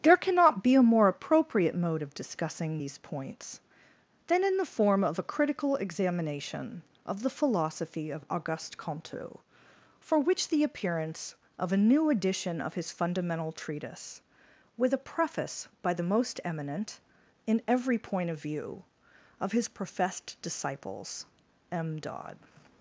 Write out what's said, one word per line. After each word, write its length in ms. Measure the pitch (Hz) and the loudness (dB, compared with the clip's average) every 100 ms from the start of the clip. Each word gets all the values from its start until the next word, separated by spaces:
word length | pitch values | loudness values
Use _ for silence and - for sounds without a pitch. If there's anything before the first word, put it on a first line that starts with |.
There 140 | 302 359 | 8 6
cannot 460 | - 359 339 202 | 6 6 6 6
be 100 | 247 | 6
a 80 | 269 | 8
more 260 | 233 226 202 | 8 8 6
appropriate 680 | - - 320 311 220 175 | 4 4 4 4 2 2
mode 260 | 175 170 160 | 2 -2 -2
of 140 | 143 | -6
discussing 640 | - 139 - 160 - 165 156 | -10 -12 -6 -6 -4 -4 -4
these 220 | 139 - | -6 -10
points 600 | - 143 135 - - - _ _ _ _ _ _ - | -10 -8 -8 -12 -16 -18 _ _ _ _ _ _ 0
than 180 | 359 | 2
in 120 | 392 381 | 4 0
the 80 | |
form 380 | 330 - 208 196 | -2 2 4 4
of 160 | 180 175 | 2 0
a 40 | |
critical 520 | - - 294 285 285 | -4 0 0 2 -2
examination 1080 | 277 190 165 180 175 160 143 - 147 131 175 - _ | 0 -2 -2 -2 0 -2 -4 -8 -8 -10 -12 -18 _
of 180 | - 196 | -8 -4
the 60 | 247 | -4
philosophy 800 | - 294 202 156 - 160 165 156 | 0 0 2 0 -4 -8 -6 -6
of 160 | 147 - | -8 -6
Auguste 500 | 175 156 160 - - | -6 -4 -8 -8 -10
Comte; 640 | - 151 - - - - _ _ - _ _ _ | -8 -8 -10 -10 -10 -14 _ _ -20 _ _ _
for 200 | - 311 | 0 2
which 300 | 285 370 - | 4 0 2
the 140 | 302 | 0
appearance 720 | 294 - 185 165 160 160 - - _ - | 0 -2 -4 -2 -4 -6 -14 -16 _ -6
of 140 | 185 | 0
a 60 | 196 | 4
new 340 | 214 285 311 | 6 6 4
edition 500 | 233 190 190 185 165 | 2 0 -2 -4 -4
of 140 | 117 | -4
his 160 | 180 160 | -6 -8
fundamental 600 | - 175 175 175 165 160 | -4 -2 0 -2 -2 -4
treatise, 720 | 160 - 151 131 - - - _ _ _ _ _ - | -8 -8 -8 -8 -12 -16 -18 _ _ _ _ _ -2
with 160 | 247 | 0
a 40 | 269 | 0
preface 680 | - - 330 - 143 - - _ | -2 -2 -2 -2 -6 -8 -14 _
by 140 | 180 | -2
the 80 | 175 | 0
most 360 | 175 214 247 - | 2 0 0 -4
eminent, 540 | 175 160 143 156 214 - _ _ _ _ - | -6 -6 -6 -6 -8 -12 _ _ _ _ 0
in 160 | 220 - | 0 2
every 300 | 254 254 233 | 0 2 -2
point 320 | - 190 170 | 0 -4 -2
of 100 | 156 | -4
view, 440 | 151 151 - 196 - _ _ - _ _ | -6 -6 -6 -12 -16 _ _ -20 _ _
of 100 | 190 | -2
his 160 | 233 220 | -2 -2
professed 720 | - 190 - 185 - - - | -8 -8 -2 -2 -2 -14 -12
disciples, 840 | 165 - 143 139 - 101 - - - _ _ _ _ | -10 -6 -8 -8 -10 -10 -12 -14 -16 _ _ _ _
M. 260 | 175 160 156 | -6 -4 -6
dodd 380 | - - - - - - - _ | -8 -10 -12 -16 -20 -20 -20 _